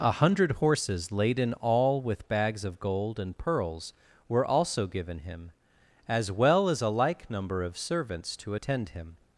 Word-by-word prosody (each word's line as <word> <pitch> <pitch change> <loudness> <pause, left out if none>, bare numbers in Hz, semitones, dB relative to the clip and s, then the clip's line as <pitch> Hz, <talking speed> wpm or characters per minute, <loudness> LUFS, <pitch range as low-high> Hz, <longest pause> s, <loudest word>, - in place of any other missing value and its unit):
A - - +5
hundred 185 +5 +4
horses 100 - +1
laden 115 +4 +1
all 125 +4 +3
with 105 -7 -5
bags 105 -1 0
of 90 -2 -7
gold 100 +3 -3
and 95 -3 -7
pearls 85 - -3 0.3
were 120 +2 +3
also 135 - +1
given 90 -2 -7
him, 85 +1 -13 0.6
as 115 -3 0
well 155 - +5
as 160 -6 0
a 110 - +2
like 125 +10 0
number 95 -4 -4
of 90 0 -6
servants 90 - -4
to 105 - -7
attend 115 +1 -3
him. 85 -1 -14
105 Hz, 165 wpm, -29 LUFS, 90-130 Hz, 0.6 s, A